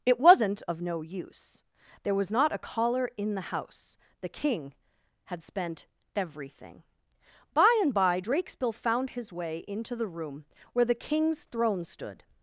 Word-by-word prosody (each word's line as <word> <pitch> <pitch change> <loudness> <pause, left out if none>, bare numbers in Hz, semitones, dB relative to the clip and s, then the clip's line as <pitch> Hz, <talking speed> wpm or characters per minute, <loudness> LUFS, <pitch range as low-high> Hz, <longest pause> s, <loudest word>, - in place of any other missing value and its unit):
It 250 -1 +5
wasn't 235 - +8
of 170 0 -4
no 170 -2 -3
use. 175 +3 -8 0.4
There 200 - +1
was 200 0 0
not 275 +7 +4
a - - -2
collar 240 +2 0
in 210 0 -2
the 195 - -3
house. - - -7 0.2
The - - -5
king 185 - -3 0.5
had 175 -3 -8
spent 170 -3 -5 0.3
everything. 150 -8 -7 0.7
By 465 -1 +7
and 295 -9 +2
by, 185 -3 +3
Drakesbill 250 - -1
found 240 +3 0
his 235 -6 -8
way 165 -1 -6
into 220 +4 -5
the 230 -1 -2
room 155 -5 -8 0.3
where 245 0 +4
the 240 0 +2
king's 310 +5 0
throne 225 -6 0
stood. 170 - -11
205 Hz, 160 wpm, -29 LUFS, 175-245 Hz, 0.7 s, wasn't